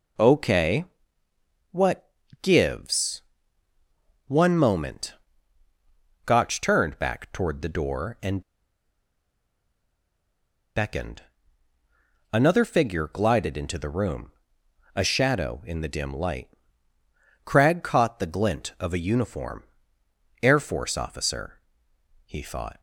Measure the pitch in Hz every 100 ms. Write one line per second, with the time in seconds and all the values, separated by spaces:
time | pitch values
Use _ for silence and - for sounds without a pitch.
0 | _ - 117 147 - 90 80 120 180 _
1 | _ _ _ _ _ _ _ 170 190 180
2 | _ _ _ - 190 156 80 55 50 -
3 | - - _ _ _ _ _ _ _ _
4 | _ _ _ 143 180 175 131 90 69 -
5 | - - _ _ _ _ _ _ _ _
6 | _ _ - 120 - - - 202 85 -
7 | 67 57 - - 87 69 80 82 69 67
8 | 95 - 95 95 - _ _ _ _ _
9 | _ _ _ _ _ _ _ _ _ _
10 | _ _ _ _ _ _ _ - 104 -
11 | 57 58 _ _ _ _ _ _ _ _
12 | _ _ _ 110 143 202 226 - 131 82
13 | 78 - 107 117 85 71 73 82 73 82
14 | 101 65 57 _ _ _ _ _ _ -
15 | 95 - 135 117 67 64 - 82 78 76
16 | 69 67 90 65 - _ _ _ _ _
17 | _ _ _ _ - 143 143 175 - 139
18 | 117 - 87 87 107 71 - - 90 87
19 | 85 120 110 - 62 55 _ _ _ _
20 | _ _ _ _ 120 147 - 80 60 71
21 | 60 - - 62 50 _ _ _ _ _
22 | _ _ _ 78 - 65 57 -